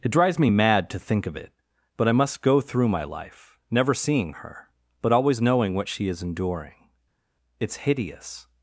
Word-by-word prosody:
It - - 0
drives 175 +1 +3
me 145 -6 +5
mad 105 -3 +4
to 95 - -8
think 105 0 -2
of - - -7
it. - - -13 0.5
But 115 - +2
I 115 - +4
must 140 +2 +1
go 135 +1 +4
through 125 0 0
my 90 -8 -1
life, 75 - -14
never 130 +4 +3
seeing 125 - -1
her, - - -17 0.3
but 115 - +1
always 125 0 +3
knowing 120 -5 +2
what 100 +1 -3
she 100 - -4
is 90 -2 -5
enduring. 90 -1 -7 0.7
It's - - -5
hideous!" 135 -9 -5
115 Hz, 190 wpm, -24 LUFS, 95-135 Hz, 0.7 s, me